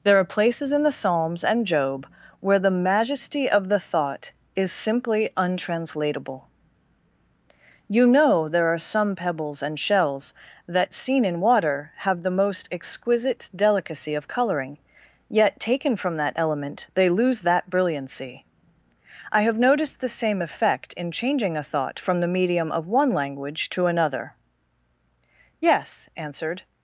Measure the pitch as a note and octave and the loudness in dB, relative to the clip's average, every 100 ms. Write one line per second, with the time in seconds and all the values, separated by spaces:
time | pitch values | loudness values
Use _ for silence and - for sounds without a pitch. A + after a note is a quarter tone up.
0 | G3+ G3 F#3 - A3 A#3+ C#4 D4 D4 C#4 | 6 4 4 2 2 2 0 2 2 2
1 | G3 E3+ D#3+ E3+ - A#3 G3 D#3 C3+ C3+ | 0 0 -2 -2 0 0 0 0 0 -4
2 | - - - _ G3 G3 F#3+ F#3 F3+ G3+ | -10 -20 -20 _ 2 2 4 2 2 2
3 | A#3 C#4 - C#4+ C4 G3+ F#3+ G3+ - E3+ | 0 -2 -4 -2 2 2 2 -2 0 -2
4 | C#3+ C3+ - _ _ - F#3 - G#3+ A#3 | -2 -6 -14 _ _ -4 -2 -2 0 -2
5 | A#3+ G#3+ G#3+ - F3+ F#3 - E3+ D#3+ D#3 | 0 -2 -2 -2 -2 -2 -4 -4 -6 -2
6 | D3+ C#3+ C#3 C3 - _ _ _ _ _ | -2 -2 -8 -14 -16 _ _ _ _ _
7 | _ _ _ _ _ _ _ _ _ G#3 | _ _ _ _ _ _ _ _ _ 4
8 | B3 C4 D4+ F3+ D#3 E3+ E3 E3 - G#3+ | 6 6 6 4 2 2 2 0 0 0
9 | G#3 F#3+ F3+ D#3+ D3+ D3 D3+ D3+ - G3+ | -2 -2 -4 -4 -6 -6 -6 -4 2 2
10 | D#3 C3+ - - - - - F3 F3+ - | 2 -2 -6 -8 -20 -20 -4 -2 -2 -2
11 | - C4+ G3+ E3+ G3+ A#3+ D#3+ C#3+ D3+ - | 0 2 0 0 2 2 2 -4 -8 -6
12 | G3 F3+ F3+ F#3 G3+ F#3+ - F3+ - - | -4 -2 -2 0 0 -2 -8 -8 -6 -6
13 | - A#3+ B3 - - F3+ G#3 G3+ - D3 | -2 0 0 -4 -8 0 2 2 -2 -6
14 | - D3+ - - A#3+ D#3 C3+ D3 _ _ | -4 -6 -6 -4 -2 -2 -6 -12 _ _
15 | - _ _ G#3+ G#3+ - - C4+ D4 G#3+ | -20 _ _ 2 2 2 -2 0 0 -2
16 | F#3 D#3+ C#3+ - D#3+ D3 C#3+ - - - | -2 -2 -2 0 -2 -2 -4 -8 -4 2
17 | F#3 F3+ B3+ A#3 F3 F3 - F#3 F3+ D3 | 2 4 2 2 2 0 0 0 0 -2
18 | C3+ - C3 - _ _ _ _ _ _ | -4 -6 -8 -14 _ _ _ _ _ _
19 | _ - - G#3+ A3 A3 B3 C#4+ D4+ - | _ -20 -2 2 2 4 4 4 0 -4
20 | B3+ - A3 G3 E3+ - G#3 C3 - - | -4 -2 -2 -2 -4 0 0 0 -4 -8
21 | F3 - B3 C#4+ G3+ D3+ C#3+ D3 C3 - | -6 -2 -2 0 0 -2 -2 -2 -2 -4
22 | - F3 F3 F#3 F3+ F3 D#3+ E3 D#3+ A#3+ | -2 0 2 2 2 0 0 -4 0 2
23 | C#4+ F3 C#3 C#3 C#3 D#3 - - F3 E3+ | 2 0 -2 -6 -8 -4 -4 0 0 2
24 | D#3 B2+ A#2 _ _ _ _ _ _ _ | 0 -2 -8 _ _ _ _ _ _ _
25 | _ _ _ _ _ _ E4 G#3 C#3+ - | _ _ _ _ _ _ 2 2 0 -10
26 | - - D3+ D3 D#3+ F3+ - _ | -12 -10 -8 -6 -6 -6 -12 _